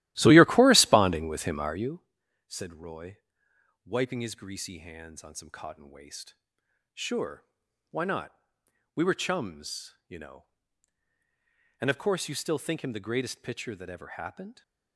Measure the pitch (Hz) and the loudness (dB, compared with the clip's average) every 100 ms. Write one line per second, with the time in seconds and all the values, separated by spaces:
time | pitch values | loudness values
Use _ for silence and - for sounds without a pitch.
0 | _ - 110 160 156 - 269 233 - 110 | _ 4 10 12 10 8 8 8 8 6
1 | 95 80 80 76 - 73 76 85 123 170 | 6 2 -4 -4 -4 -4 -4 -4 -6 -8
2 | _ _ _ _ _ - 92 80 82 80 | _ _ _ _ _ -14 -12 -14 -14 -14
3 | 87 104 _ _ _ _ _ _ - 117 | -14 -18 _ _ _ _ _ _ -6 -4
4 | 131 127 117 - 98 98 - 85 82 80 | -2 -4 -8 -10 -12 -12 -12 -14 -16 -16
5 | 82 78 78 76 78 - 78 76 71 69 | -16 -18 -18 -18 -18 -14 -14 -14 -20 -20
6 | 73 - - _ _ _ _ _ _ - | -18 -18 -18 _ _ _ _ _ _ -12
7 | - 240 92 73 _ _ _ _ _ 156 | -6 -4 -6 -10 _ _ _ _ _ -6
8 | 180 151 73 _ _ _ _ _ _ - | -4 -4 -8 _ _ _ _ _ _ -2
9 | - - - 180 104 73 73 - - _ | 0 0 -2 -2 -4 -10 -14 -14 -16 _
10 | _ 87 71 67 _ _ _ _ _ _ | _ -16 -14 -18 _ _ _ _ _ _
11 | _ _ _ _ _ _ _ _ 127 139 | _ _ _ _ _ _ _ _ -4 -2
12 | 208 185 - 143 - 151 - 160 139 107 | -2 -2 -4 -8 -4 -4 -4 -6 -6 -8
13 | 101 123 127 - - 120 - 95 90 87 | -4 -4 -4 -10 -12 -10 -10 -12 -12 -14
14 | - - 85 - 196 247 _ _ _ | -14 -12 -12 -12 -18 -18 _ _ _